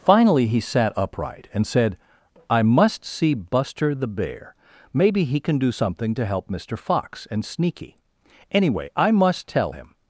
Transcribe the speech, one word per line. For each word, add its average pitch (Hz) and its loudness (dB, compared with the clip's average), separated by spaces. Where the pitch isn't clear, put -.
Finally, 190 6
he 113 0
sat 110 0
upright, 87 -6
and 104 -2
said: 113 0
"I 113 2
must 135 4
see 156 0
Buster 131 -2
the 131 -4
Bear. 90 -8
Maybe 196 2
he 135 -2
can 147 -2
do 127 0
something 110 -2
to 120 -2
help 98 -4
Mister 95 -8
Fox - -6
and 107 -4
Sneaky. - -6
Anyway 117 0
I 185 2
must 190 2
tell 90 -2
him." 64 -16